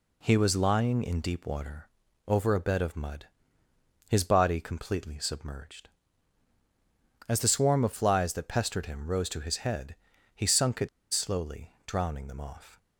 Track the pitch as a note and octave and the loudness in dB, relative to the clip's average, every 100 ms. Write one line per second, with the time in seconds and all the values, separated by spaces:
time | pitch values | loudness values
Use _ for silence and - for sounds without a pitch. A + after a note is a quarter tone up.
0 | _ _ - A2 G#2 G2 F#2+ G#2 A#2+ B2 | _ _ 4 4 4 4 4 4 2 0
1 | - F2 F2+ F2 D#2 D2 C#2+ D2 - _ | 0 -2 -2 -4 -6 -6 -8 -12 -18 _
2 | _ _ - G#2 G#2+ G2+ F#2 F#2 F2 D#2 | _ _ 0 0 2 0 0 0 0 -4
3 | D2 C#2+ - _ _ _ _ _ _ _ | -8 -10 -16 _ _ _ _ _ _ _
4 | _ G#2+ F2+ F#2+ F2+ E2+ - E2+ - F#2 | _ 0 6 6 6 2 -4 -10 -4 -4
5 | D#2+ D2+ - D2 D2 C#2 C2+ - - _ | -4 -8 -6 -6 -8 -12 -14 -20 -20 _
6 | _ _ _ _ _ _ _ _ _ _ | _ _ _ _ _ _ _ _ _ _
7 | _ _ - A#2 A#2+ - C#3 C#3 A#2 - | _ _ -2 0 2 4 4 4 2 2
8 | G#2+ F#2+ F2 - - A#2+ - F#2+ E2 C#2+ | 4 4 2 -4 -2 -2 -2 -4 -6 -8
9 | D2 F#2 F2+ E2+ D#2 - B2 F#2 C2+ - | -2 -2 -2 -6 -6 -4 -4 -6 -8 -18
10 | _ _ _ _ G2+ - C3 A#2 G2+ _ | _ _ _ _ 2 4 2 0 -6 _
11 | _ - - F#2 D#2 C#2+ D2 _ - F#2+ | _ -6 -2 -4 -4 -10 -16 _ -6 -2
12 | F2 C#2+ C2+ C2+ C#2+ D2 - - _ | -2 -4 -8 -10 -10 -12 -18 -20 _